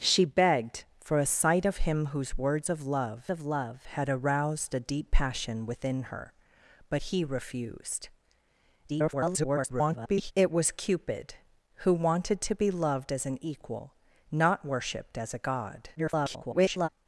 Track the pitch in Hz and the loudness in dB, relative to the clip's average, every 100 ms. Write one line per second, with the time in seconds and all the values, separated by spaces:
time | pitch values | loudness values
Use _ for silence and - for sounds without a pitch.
0 | - - 170 185 180 139 117 - - _ | 4 4 4 6 6 4 0 -12 -18 _
1 | - 151 143 - 165 175 196 - - 156 | 0 2 2 4 4 4 2 2 2 2
2 | 147 143 131 - 135 151 160 160 139 139 | -2 -4 -4 -2 0 0 -2 -4 -2 -2
3 | 120 113 - 170 147 147 120 123 - - | -2 -6 -6 -6 -2 -4 -4 -8 -8 -4
4 | 139 131 139 143 147 156 - 131 120 143 | -2 0 0 2 0 -2 -4 -4 -2 -6
5 | - - 135 120 - 113 113 120 135 131 | 4 4 4 -2 -4 -4 -4 -4 -2 -4
6 | 123 - - _ _ _ - - - 147 | -4 -10 -12 _ _ _ -20 -20 -4 -4
7 | - 185 156 127 - 127 117 - - - | 0 0 0 -4 -4 -6 -8 -10 -8 -8
8 | - _ _ _ _ _ _ _ - 147 | -10 _ _ _ _ _ _ _ -6 0
9 | 156 139 170 185 139 143 131 123 151 123 | 0 2 0 0 0 0 0 0 0 0
10 | 117 196 - - 185 165 160 - - 175 | 0 -2 0 2 4 4 0 -2 -2 -2
11 | - 110 - - _ _ _ - 190 175 | -2 -8 -8 -20 _ _ _ -2 2 4
12 | 165 175 - 202 - 208 202 180 160 135 | 2 0 0 -2 -2 0 0 2 0 0
13 | 131 135 139 131 165 139 - 113 - _ | -2 -4 -2 -4 -6 -8 -10 -10 -10 _
14 | _ _ _ 156 165 196 147 127 - - | _ _ _ 2 4 2 -2 -4 -2 -8
15 | - - 117 120 - 131 104 - - - | -8 -8 -8 -4 -4 -2 -4 -10 -16 -4
16 | 160 160 143 - - 151 190 185 165 _ | -2 0 0 -2 0 4 4 4 -2 _